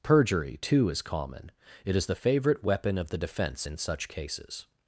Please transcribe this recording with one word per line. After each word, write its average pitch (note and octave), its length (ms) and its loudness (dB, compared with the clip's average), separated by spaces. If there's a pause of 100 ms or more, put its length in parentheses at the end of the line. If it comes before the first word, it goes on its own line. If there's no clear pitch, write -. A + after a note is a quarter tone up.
Perjury, G2 540 4
too, C3+ 320 2
is D2 120 -4
common. D2 500 -6 (340)
It F#2+ 100 0
is F#2+ 120 2
the F#2 80 0
favorite C#3 480 0
weapon G2 340 0
of E2+ 120 -4
the F2+ 80 -6
defense E2 500 -4
in D2+ 120 -8
such - 300 -6
cases. - 580 -10 (220)